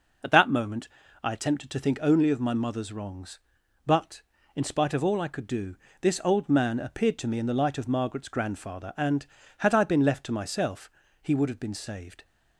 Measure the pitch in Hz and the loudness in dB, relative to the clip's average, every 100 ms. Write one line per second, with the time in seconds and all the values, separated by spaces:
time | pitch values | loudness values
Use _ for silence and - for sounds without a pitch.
0 | _ _ - 156 180 131 110 107 - _ | _ _ 4 4 6 0 -2 -6 -10 _
1 | _ _ 120 110 151 147 - 131 143 131 | _ _ -6 -4 -2 -2 -4 -2 -2 0
2 | 147 160 151 131 123 117 120 113 101 107 | 4 6 4 2 0 0 -2 -4 -8 -8
3 | 101 92 92 - _ _ _ _ - 160 | -8 -10 -14 -18 _ _ _ _ 0 0
4 | - - _ _ _ - 135 - 151 143 | 0 -20 _ _ _ -6 -4 0 0 2
5 | 170 202 165 - 107 120 95 92 _ _ | 0 0 -4 -8 -6 -6 -6 -12 _ _
6 | 185 185 180 202 - 143 120 117 127 - | 0 0 2 2 4 4 4 -2 -6 0
7 | 226 - 117 113 117 123 147 139 117 127 | 0 0 -4 -2 0 0 0 -2 -2 -2
8 | 127 135 - 123 110 98 101 92 95 - | -2 -6 -6 -4 -4 -6 -10 -10 -12 -2
9 | 147 143 - - - _ 208 220 202 160 | 0 0 -2 -20 -20 _ 2 4 4 4
10 | 139 131 - 110 98 - 147 92 - _ | 4 2 -4 -6 -4 -4 -4 -4 -16 _
11 | _ _ - 139 139 120 107 104 - 101 | _ _ -2 0 0 -2 -8 -8 -10 -12
12 | 87 - _ _ _ | -14 -20 _ _ _